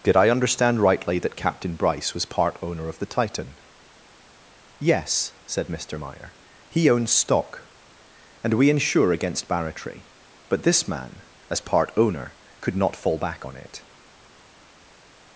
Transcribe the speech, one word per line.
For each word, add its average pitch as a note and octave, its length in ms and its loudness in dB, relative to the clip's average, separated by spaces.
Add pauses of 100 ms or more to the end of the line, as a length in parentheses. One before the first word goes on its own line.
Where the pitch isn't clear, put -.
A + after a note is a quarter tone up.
Did F#2+ 140 4
I G2 120 6
understand A#2+ 520 2
rightly F#2+ 380 2
that - 160 -4
Captain F2 400 -4
Bryce E2 400 -2
was E2+ 100 -4
part E2+ 380 -2
owner E2 240 -6
of D#2+ 100 -8
the - 80 -4
Titan?" D#2+ 540 -4 (1200)
"Yes," C#3 540 0 (120)
said E2+ 240 -4
Mister D#2+ 300 -8
Meyer, - 400 -12 (320)
"he E3 200 4
owns A#2+ 220 2
stock; - 580 0 (720)
and A2+ 120 0
we C3+ 180 4
insure C#3 400 2
against F2 380 -2
barratry; - 580 -6 (420)
but F#2+ 140 0
this - 240 2
man, C#2 380 -8 (260)
as E2+ 100 -2
part D#2+ 360 2
owner, F#2 400 0 (240)
could F#2+ 160 -2
not F#2+ 180 2
fall D#2+ 240 -2
back E2 260 -6
on C2 140 -12
it." - 300 -18 (1500)